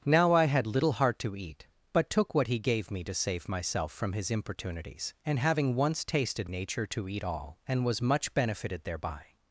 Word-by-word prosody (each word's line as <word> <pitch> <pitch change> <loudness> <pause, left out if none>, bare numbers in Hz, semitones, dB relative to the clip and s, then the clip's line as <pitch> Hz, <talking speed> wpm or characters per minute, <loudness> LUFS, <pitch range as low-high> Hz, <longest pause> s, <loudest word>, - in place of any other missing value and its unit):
Now 170 +4 +7
I 165 -1 +8
had 135 -5 +3
little 135 +8 +2
heart 130 -5 +2
to 105 -4 -4
eat, 90 -6 -11 0.3
but 165 - +3
took 215 -2 +2
what 145 -6 +3
he 120 0 +1
gave 110 -3 0
me 95 -3 -5
to 95 - -6
save 90 +1 -1
myself 90 -5 -2
from 95 - -4
his 105 +1 -3
importunities, 95 -6 -5
and 150 -2 0
having 145 -2 +2
once 150 +5 +2
tasted 115 - -1
nature 95 +5 -4
to 100 -5 -5
eat 105 +1 -5
all, 80 -2 -6
and 130 -1 +1
was 120 -2 0
much 140 +4 +2
benefited 110 - -1
thereby. - - -6
115 Hz, 200 wpm, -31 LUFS, 95-140 Hz, 0.3 s, I